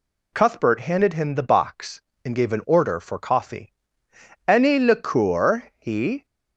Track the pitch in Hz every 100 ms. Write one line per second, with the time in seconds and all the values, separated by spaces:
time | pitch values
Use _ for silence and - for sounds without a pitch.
0 | _ _ _ - 233 - 131 117 120 180
1 | 202 160 147 139 120 104 - - - -
2 | _ _ 127 117 117 107 - 170 131 85
3 | - 95 - 127 - - - _ _ _
4 | _ _ - _ - 226 269 285 247 226
5 | - 131 101 85 120 233 - _ - 107
6 | 139 277 _ _ _